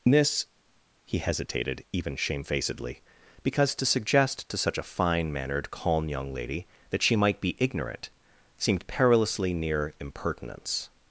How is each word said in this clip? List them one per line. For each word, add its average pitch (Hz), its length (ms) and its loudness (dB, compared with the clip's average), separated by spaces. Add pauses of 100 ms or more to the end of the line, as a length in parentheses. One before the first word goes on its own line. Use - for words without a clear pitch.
"This," 143 400 4 (600)
he - 120 -2
hesitated, 67 720 -2
even 82 240 -2
shamefacedly, - 840 -4 (420)
because 139 320 2
to - 100 -2
suggest 131 640 2
to - 80 -4
such - 200 0
a - 60 -4
fine 85 500 0
mannered, 69 380 -4
calm 80 360 0
young 69 260 -4
lady 65 340 -6 (240)
that 98 100 0
she - 140 4
might 104 260 2
be 87 180 0
ignorant, 76 500 -2 (480)
seemed 95 300 0
perilously 113 680 2
near 78 460 0
impertinence. - 920 -6 (180)